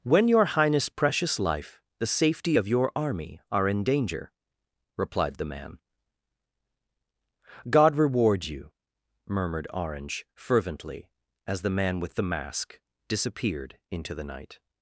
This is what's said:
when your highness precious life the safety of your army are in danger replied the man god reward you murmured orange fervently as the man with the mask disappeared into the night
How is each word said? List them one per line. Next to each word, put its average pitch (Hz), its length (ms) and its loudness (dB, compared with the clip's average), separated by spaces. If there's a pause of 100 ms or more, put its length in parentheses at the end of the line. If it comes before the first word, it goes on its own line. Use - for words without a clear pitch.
when 180 240 4
your 226 180 6
highness 151 440 2
precious - 500 -2
life 78 400 -2 (200)
the 113 80 -2
safety 160 500 0
of 101 140 2
your 123 260 0
army 127 460 -4 (100)
are 98 160 2
in 101 160 0
danger 120 480 -2 (640)
replied 80 400 -2
the 82 80 -6
man 69 360 -8 (1900)
god 151 280 6
reward 123 480 4
you 73 260 -10 (560)
murmured 87 460 -2
orange 73 520 -6 (100)
fervently 82 760 -2 (360)
as 95 160 -4
the 98 80 -2
man 95 300 0
with 85 140 -4
the 113 100 -2
mask 78 560 -6 (280)
disappeared 92 720 -6 (120)
into 85 240 -8
the 73 80 -8
night 69 380 -12 (220)